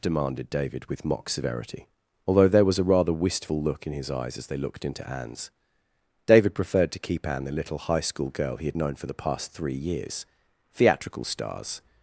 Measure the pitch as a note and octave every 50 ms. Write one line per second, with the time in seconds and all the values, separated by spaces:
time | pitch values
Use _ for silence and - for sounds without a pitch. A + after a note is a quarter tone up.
0 | - F#2 E2 D#2 C#2+ C2+ C2 B1 B1 - - D2 C#2 C2 B1 B1+ - - C#2+ -
1 | - D#2 C#2 - - - - - B1+ B1+ A#1+ A#1 A1+ - - - - _ _ _
2 | _ _ _ _ _ - F#2+ G2 F#2+ F#2+ G2 G#2 G2+ F#2+ F#2 G2 F#2 F2+ F#2+ F#2
3 | F2 E2+ E2+ D#2+ F2 F2+ - - - - D#2 D2+ D2+ D2+ C#2+ - - D#2 D2 C#2+
4 | C2 C#2 C2+ B1+ B1 B1 B1 A1+ A#1+ - C#2 C#2 C#2 - - - - C#2+ C2 -
5 | - - C2 C2 A#1+ A1+ A1+ - - - _ _ _ _ _ _ _ _ _ _
6 | _ _ _ _ _ - A2 A2+ G2 G2 - - F2+ - - F#2+ F2 D2+ - -
7 | - - F2 D#2+ - D2+ C#2 C2 C2+ C2+ C#2+ D#2+ D2+ - D2+ D2 - - E2 E2
8 | D#2+ - - - C#2 C2+ - - D2 C2 B1 C2+ D#2 D2 - E2 D#2+ D2 C#2 -
9 | - C2 C#2 - - D2+ C2+ - - - - - E2 C#2 C2 C2+ D2 F2 F2 C2
10 | - - - - - _ _ _ _ _ _ _ _ _ _ - B2 G#2+ D#2+ -
11 | - - - - A#1+ - - - A1+ G1+ G1+ - - - - - _ _ _ _